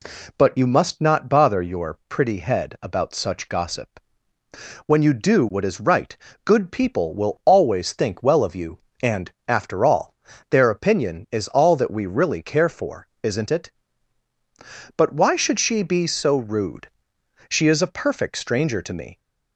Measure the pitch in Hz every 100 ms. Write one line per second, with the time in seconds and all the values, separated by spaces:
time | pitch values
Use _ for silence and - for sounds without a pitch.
0 | - - - - 135 - 127 131 180 -
1 | 156 156 123 143 143 98 87 90 80 76
2 | _ - 127 98 85 113 73 - 98 95
3 | 82 - 101 90 - 90 85 - - -
4 | _ _ _ _ _ - - - - 151
5 | 151 120 175 220 113 95 98 87 110 180
6 | 67 - - _ - 220 180 - 254 -
7 | 82 90 104 - - 190 139 95 87 -
8 | 131 90 123 156 98 92 82 85 _ _
9 | 123 101 85 _ - 117 - 95 131 101
10 | - _ _ - _ 135 123 104 190 214
11 | 104 82 104 113 101 135 165 156 120 104
12 | 95 104 170 87 - 147 165 - 87 82
13 | _ _ 110 101 107 170 - _ _ _
14 | _ _ _ _ _ _ - - - -
15 | 160 143 208 359 - 233 - 220 180 180
16 | 170 - 147 143 107 107 95 - - _
17 | _ _ _ _ _ - 156 151 180 -
18 | 294 - 98 - - 120 160 107 - 87
19 | 64 - _ _ _